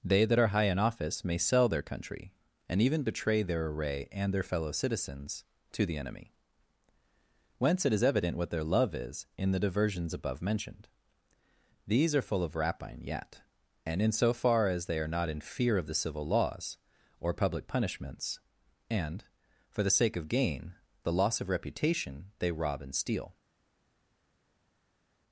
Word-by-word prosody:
They 100 +3 +6
that 115 +2 +4
are 120 - +7
high 105 +1 +3
in 95 -2 +3
office 110 -8 0
may 85 -2 0
sell 125 +8 +5
their - - 0
country, - - -10 0.3
and 95 +4 +1
even 145 +5 +3
betray 110 -4 +1
their 85 -4 -1
array 75 -2 -3
and 100 -1 -1
their 95 -1 +1
fellow 80 -5 -2
citizens 70 0 -3 0.3
to - - +2
the 80 - -4
enemy. 70 -3 -9 1.2
Whence 165 +8 +3
it 135 - +4
is 105 - +2
evident 85 -1 +3
what 85 0 -2
their 80 -2 -2
love 95 +3 +3
is - - -7
in 95 0 +1
the 95 - +1
diversions 100 -4 0
above 65 +3 -5
mentioned. 105 +3 -3 1.0
These 145 +9 +3
are 145 - +5
full 95 -7 -1
of 80 - -4
rapine; - - -3
yet - - -8 0.4
and 80 +4 -1
in 110 +1 +4
so 120 +2 +4
far 115 -3 +4
as 90 -2 -1
they 85 -3 -1
are 80 - -2
not 85 +1 -1
in 75 -1 -5
fear 120 +2 +1
of 85 -5 -2
the 80 - -5
civil 75 -1 -1
laws, - - 0 0.4
or - - -1
public - - -1
punishments, - - -3 0.5
and, 85 -9 -2 0.5
for 105 - -1
the 100 - +2
sake 115 +3 +5
of 85 -3 -4
gain, - - 0 0.3
the 85 - 0
loss 100 +6 +3
of - - -5
reputation, 90 - -1
they 90 - +1
rob 75 -4 -2
and 65 -1 -11
steal. - - -2
95 Hz, 170 wpm, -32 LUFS, 80-110 Hz, 1.2 s, are